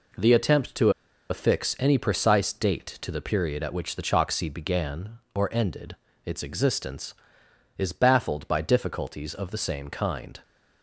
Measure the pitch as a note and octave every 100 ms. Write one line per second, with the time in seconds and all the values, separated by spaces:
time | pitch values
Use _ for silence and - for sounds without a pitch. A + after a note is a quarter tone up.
0 | _ - A2 A#2+ - D3 - - - -
1 | _ _ _ - - - - - C#3 C#3
2 | - F#2+ A2+ G#2 F#2 - G#2 E2 - -
3 | - D#2 - G2+ E2+ D2 D2 F2 E2 -
4 | - F2 D#2 - D#2+ C#2+ D#2 F2+ D2+ D2
5 | G#2 A#2 _ G2+ G2+ A#2 G#2 - - -
6 | _ _ - E2 C#2+ E2 A2 - C#2 C#2
7 | - - _ _ _ _ _ - F2+ -
8 | B2+ C3 - D2+ - D#2 D#2+ B2 F2+ -
9 | C#2 D2+ D2 - F#2 G2 - C#2+ C#2 -
10 | G2+ C#2 A1+ - _ _ _ _